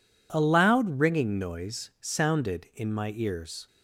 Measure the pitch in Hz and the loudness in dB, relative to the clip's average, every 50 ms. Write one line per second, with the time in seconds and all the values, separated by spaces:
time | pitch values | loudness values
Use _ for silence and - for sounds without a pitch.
0 | _ _ _ _ _ _ - 160 151 151 160 170 180 208 233 254 247 190 143 131 | _ _ _ _ _ _ 0 2 2 4 6 6 6 6 4 4 2 -2 0 2
1 | 147 165 165 160 127 107 101 98 95 90 - 85 87 101 117 - - - _ _ | 2 2 4 2 0 0 0 -2 -2 -4 -6 -8 -8 -8 -8 -10 -12 -14 _ _
2 | - - - - 156 151 160 156 127 101 90 85 - _ _ - 113 107 107 107 | -10 -8 -2 0 0 2 2 0 0 -2 -4 -6 -8 _ _ -8 -6 -4 -4 -4
3 | 107 107 107 113 113 104 92 82 80 - - - - _ _ _ | -4 -6 -4 -4 -4 -2 -4 -4 -8 -12 -14 -14 -16 _ _ _